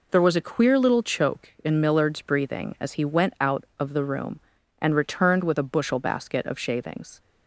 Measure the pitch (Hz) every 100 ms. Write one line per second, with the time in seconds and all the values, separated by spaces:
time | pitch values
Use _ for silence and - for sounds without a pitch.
0 | _ 180 175 170 - - 240 269 254 240
1 | - - 143 - - _ 156 156 151 156
2 | 151 156 - 143 139 - 107 - 139 -
3 | 147 160 185 - 139 139 _ - 143 143
4 | 139 135 - - _ _ _ _ 156 151
5 | 143 - 180 185 175 151 135 160 139 127
6 | - - - 131 - 127 - 120 - -
7 | - - _ _